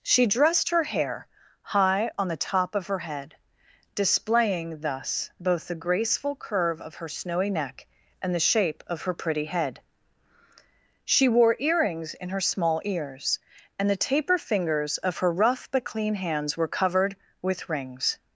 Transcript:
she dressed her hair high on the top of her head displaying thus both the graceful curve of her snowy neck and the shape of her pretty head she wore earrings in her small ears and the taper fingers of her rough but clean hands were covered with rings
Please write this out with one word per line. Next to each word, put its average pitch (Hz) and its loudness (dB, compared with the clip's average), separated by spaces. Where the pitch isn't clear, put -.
she - 4
dressed 277 2
her 339 4
hair 147 -2
high 196 2
on 190 0
the 165 -2
top 185 0
of 185 -2
her 196 0
head 156 -8
displaying 196 0
thus 139 -4
both 175 0
the 175 -4
graceful 190 -2
curve 170 0
of 160 -10
her 165 -8
snowy 180 -2
neck 151 -4
and 180 0
the 175 0
shape 175 2
of 165 -4
her 180 0
pretty 156 -2
head 151 -2
she - 4
wore 226 6
earrings 226 0
in 180 -8
her 190 -2
small 165 0
ears 151 -4
and 202 0
the 202 2
taper 302 2
fingers 160 0
of - -2
her 180 2
rough 220 0
but 254 0
clean 214 -2
hands 156 -2
were 165 0
covered 190 0
with 185 -2
rings 131 -4